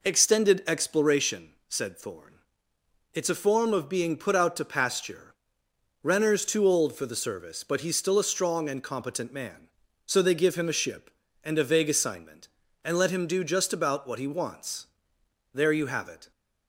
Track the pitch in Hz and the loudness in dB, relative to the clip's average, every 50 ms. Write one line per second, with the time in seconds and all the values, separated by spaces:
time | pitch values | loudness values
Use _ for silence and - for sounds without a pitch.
0 | _ 196 175 - - - 214 220 220 202 190 190 - - 165 143 - - - 156 | _ 0 4 4 6 6 6 6 6 6 4 4 2 -2 -2 -2 -2 0 0 2
1 | 147 151 147 143 135 - 110 90 82 78 _ _ _ _ - - 123 98 85 - | 4 4 4 4 2 -2 -4 -6 -14 -20 _ _ _ _ -6 -6 -6 -6 -8 -12
2 | - 107 87 78 76 73 - _ _ _ _ _ _ _ _ _ _ _ _ _ | -14 -14 -14 -14 -20 -20 -20 _ _ _ _ _ _ _ _ _ _ _ _ _
3 | _ _ _ 165 156 - 175 - - 202 214 226 233 226 208 185 147 143 185 180 | _ _ _ -6 -2 -2 -4 0 2 2 4 4 2 2 0 0 -2 -2 -2 -2
4 | 170 165 156 160 - 202 196 180 175 170 175 - 147 - - 151 131 123 - - | 0 0 -2 -2 0 2 4 4 4 2 0 -4 -8 -4 0 0 0 0 -2 -6
5 | - - 92 85 - - _ _ _ _ _ _ _ _ _ _ _ _ _ _ | -8 -10 -16 -16 -20 -20 _ _ _ _ _ _ _ _ _ _ _ _ _ _
6 | - 147 180 202 220 214 208 190 - - - 214 202 190 180 170 156 139 123 - | 0 0 2 2 4 2 2 2 0 -2 0 4 4 4 6 4 2 0 -2 -6
7 | 139 117 117 - - 123 101 90 80 - - - - - 143 135 143 170 156 - | -8 -6 -6 -6 -6 -6 -6 -8 -12 -14 -14 -14 -6 -4 -4 -4 -2 -2 -4 -2
8 | - 190 196 208 190 - - - 185 175 165 165 160 147 135 135 - - 143 127 | 0 0 0 2 0 0 -2 -2 -2 -2 -2 -2 -4 -4 -6 -8 -8 -8 -10 -8
9 | 113 123 - - 117 117 131 139 127 101 82 - - _ _ _ _ _ _ _ | -8 -6 -6 -6 -8 -8 -10 -12 -12 -12 -14 -18 -20 _ _ _ _ _ _ _
10 | _ - - 196 180 185 175 151 175 180 - 170 170 170 151 - - 135 - - | _ 0 2 4 4 4 2 4 2 2 2 0 -2 -2 -2 -2 -2 -4 -6 -10
11 | _ - _ _ _ _ _ _ _ 156 156 156 143 123 160 165 156 147 143 - | _ -20 _ _ _ _ _ _ _ -2 0 0 2 4 2 2 2 2 0 0
12 | - 127 98 87 80 80 78 - - _ _ _ _ _ _ _ _ 156 170 175 | 0 -2 -6 -8 -14 -20 -20 -20 -20 _ _ _ _ _ _ _ _ -4 0 2
13 | 185 180 185 185 175 156 180 185 180 139 170 190 180 - 208 170 165 143 139 143 | 2 2 2 -2 -2 -2 -2 -2 -2 0 0 0 0 -2 -2 -2 0 0 -2 -2
14 | - 127 117 117 131 139 147 180 160 110 82 - - - - - - _ _ _ | -4 -8 -8 -6 -6 -6 -4 -4 -6 -6 -8 -12 -12 -12 -12 -12 -14 _ _ _
15 | _ _ _ _ _ _ _ _ _ _ _ 131 151 156 156 156 147 127 131 117 | _ _ _ _ _ _ _ _ _ _ _ 0 2 2 2 0 -2 -2 -4 -6
16 | 92 87 82 - - _ _ _ _ _ _ _ _ | -6 -8 -16 -20 -20 _ _ _ _ _ _ _ _